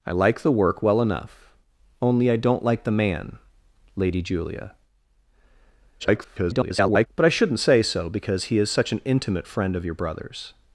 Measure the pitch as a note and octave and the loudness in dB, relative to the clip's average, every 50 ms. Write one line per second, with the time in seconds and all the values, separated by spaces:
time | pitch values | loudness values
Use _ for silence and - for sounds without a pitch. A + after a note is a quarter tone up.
0 | _ - F2 F2+ F#2+ G#2+ A#2 - - D#3+ C3 G#2+ G2 F2 - - - G#2 G#2 A#2 | _ -2 0 2 2 2 2 2 0 0 2 4 4 2 2 2 0 2 2 2
1 | A#2+ A2 F2+ - - - - - - _ _ _ _ _ _ _ _ _ _ _ | 2 0 -2 -4 -6 -12 -20 -20 -20 _ _ _ _ _ _ _ _ _ _ _
2 | B2 B2 B2 A#2+ B2 B2 A#2 A2+ A#2 B2 B2 - - A#2 A#2 A2+ - B2 G#2+ G#2+ | 0 2 2 2 2 2 2 2 2 0 0 2 0 -2 -2 0 -2 -2 0 0
3 | G#2+ G2+ E2+ D2+ - - - - _ _ _ _ _ _ _ _ _ _ _ G2 | 0 0 -2 -4 -8 -12 -16 -18 _ _ _ _ _ _ _ _ _ _ _ -2
4 | F#2+ F#2 F2 F#2 F2 - F#2+ E2 E2 - - - - G2+ - _ _ _ _ _ | -2 -2 -2 -2 -4 -4 -4 -4 -4 -6 -8 -12 -12 -16 -18 _ _ _ _ _
5 | _ _ _ _ _ _ _ _ _ _ _ _ _ _ _ _ _ _ _ _ | _ _ _ _ _ _ _ _ _ _ _ _ _ _ _ _ _ _ _ _
6 | - - G#2+ - - - - - F#2 F2 A2+ C3 B2+ C#3 - - G2 G#2 G#2 G2+ | 0 0 0 0 -2 -14 -6 -4 -2 0 0 0 -2 0 0 0 2 4 4 2
7 | A#2 _ _ - E3 E3 D#3 - A#3+ F3+ A#2+ G#2+ - - C#3 A#2 G#2+ - - F2 | 2 _ _ 2 2 4 4 2 0 0 0 0 4 4 4 4 4 0 -2 -4
8 | E2 E2+ G2 G2+ - - G2 F#2 - - A#2 G#2+ G#2 - - - A#2+ - A#2 G2+ | -6 -4 -6 -6 -4 -2 -4 -4 -2 0 2 2 2 2 0 -2 0 0 -4 -4
9 | - C3 C3 C3 - - F#2+ E2+ - - - - F#2+ F#2+ F2+ F2+ F2 E2+ D#2+ - | -2 0 0 0 0 -2 -4 -4 -4 -6 -4 -2 -2 0 -2 -2 -4 -4 -4 -4
10 | F2 D#2+ D2+ - - - - - - - - _ _ _ | -4 -6 -6 -8 -12 -12 -14 -14 -16 -16 -20 _ _ _